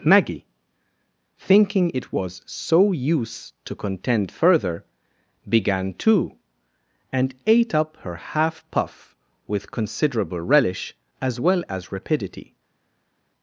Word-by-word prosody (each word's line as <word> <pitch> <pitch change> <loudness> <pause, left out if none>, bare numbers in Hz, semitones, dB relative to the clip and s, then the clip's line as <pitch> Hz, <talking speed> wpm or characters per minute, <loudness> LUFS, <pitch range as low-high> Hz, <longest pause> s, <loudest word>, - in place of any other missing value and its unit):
Maggie, - - +4 0.9
thinking 195 -3 +4
it 130 - -6
was 95 -1 -4
so 190 +4 +3
use 130 -6 -2
to - - -6
contend 100 +1 -2
further, 155 - +2 0.6
began 95 -4 +1
too, 220 - +2 0.8
and 130 0 0
ate 230 -3 +4
up 155 0 0
her 90 -2 -7
half 155 - -2
puff - - -4 0.3
with 100 -1 -4
considerable 110 - -1
relish 120 - +2 0.3
as 125 -2 -2
well 180 +2 +2
as 95 -1 -7
rapidity. 100 - -4
130 Hz, 105 wpm, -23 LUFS, -, 0.9 s, Maggie